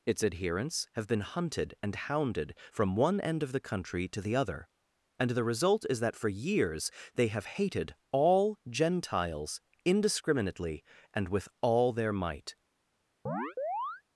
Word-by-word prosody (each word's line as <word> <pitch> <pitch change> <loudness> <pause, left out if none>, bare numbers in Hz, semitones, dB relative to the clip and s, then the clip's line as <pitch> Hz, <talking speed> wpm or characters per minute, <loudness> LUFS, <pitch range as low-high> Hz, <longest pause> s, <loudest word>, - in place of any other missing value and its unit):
Its - - +1
adherents 90 - 0
have 115 -3 -4
been 115 -3 +1
hunted 170 - -3
and 100 -1 -3
hounded 145 -7 -1 0.2
from 95 -4 +1
one 175 - +4
end 160 -4 -1
of 140 -3 -3
the 135 - 0
country 90 -3 -4
to 105 - -6
the 105 +5 0
other, 135 - -1 0.5
and 125 -1 +2
the 125 0 +2
result 180 - +3
is 130 -3 0
that 115 -2 +1
for 110 - -1
years 100 - 0 0.2
they 120 -2 +4
have 105 -1 -4
hated 200 -2 -2 0.2
all 190 +9 +6
"Gentiles" 115 - 0 0.2
indiscriminately 135 - +2 0.3
and 100 -4 -1
with 100 0 -1
all 120 +1 +5
their 110 -2 0
might. 85 -7 -4
120 Hz, 145 wpm, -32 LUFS, 100-160 Hz, 0.5 s, all